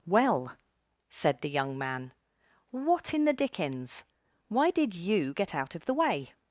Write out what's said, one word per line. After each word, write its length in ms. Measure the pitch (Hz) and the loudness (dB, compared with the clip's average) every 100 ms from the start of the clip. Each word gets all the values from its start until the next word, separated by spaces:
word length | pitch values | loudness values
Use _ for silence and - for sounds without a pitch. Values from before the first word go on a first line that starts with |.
Well!" 500 | 170 202 262 151 127 - _ _ _ _ _ | 2 4 4 0 -2 -14 _ _ _ _ _
said 320 | - 156 135 | 0 0 2
the 80 | 151 | -2
young 280 | 143 139 135 | -2 -2 -2
man." 360 | 135 131 131 _ _ _ _ _ _ | -4 -4 -8 _ _ _ _ _ _
What 420 | 254 294 339 - | -4 2 2 2
in 120 | 311 | 2
the 80 | 302 | 2
dickens! 720 | 262 277 - 147 131 127 - - _ _ _ _ | 2 -2 0 -4 -4 -8 -10 -12 _ _ _ _
Why 240 | 220 320 | 2 2
did 220 | 330 285 | 4 0
you 400 | 175 175 214 135 | -2 0 2 0
get 200 | 143 196 | -2 -2
out 220 | 147 131 | -2 -4
of 100 | 165 | -6
the 80 | - | -2
way? 400 | 262 320 156 135 _ _ | 0 0 0 -6 _ _